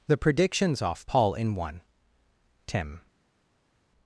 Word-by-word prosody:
The 150 -1 +5
predictions 170 - +2
off 85 -1 -4
Paul 100 - +3
in 110 -2 -2
one 85 -1 -8 0.8
Tim. 80 +2 -5
110 Hz, 105 wpm, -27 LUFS, -, 0.8 s, The